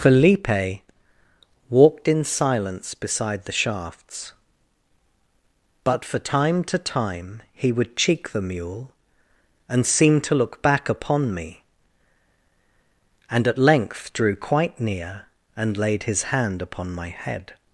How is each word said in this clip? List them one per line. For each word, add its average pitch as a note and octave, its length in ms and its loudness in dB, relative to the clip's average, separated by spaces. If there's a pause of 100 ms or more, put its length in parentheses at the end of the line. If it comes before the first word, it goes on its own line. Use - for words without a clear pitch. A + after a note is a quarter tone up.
Felipe C3 800 4 (880)
walked C#3 380 6
in D#3 160 2
silence G#2+ 720 -2
beside G#2 500 -6
the - 60 -6
shafts, - 840 -6 (1500)
but B2 200 0
for - 140 -6
time D#3 460 0
to F3 160 -4
time G2 640 -6 (100)
he B2+ 180 0
would A#2 240 -2
cheek - 360 -2
the G#2+ 100 -2
mule F#2 480 -8 (800)
and B2 160 0
seem D3+ 340 4
to - 140 -2
look B2+ 300 0
back C#3+ 260 2
upon C#3+ 460 0
me; E2 260 -10 (1700)
and A#2+ 180 0
at A#2+ 120 0
length C3 560 2
drew G#2 220 2
quite - 440 -2
near F#2+ 460 -6 (280)
and A2 220 -4
laid G#2+ 280 -2
his G#2 180 -2 (100)
hand G#2 300 -2
upon F2+ 320 -8
my F2 160 -8
head. G2+ 420 -10 (220)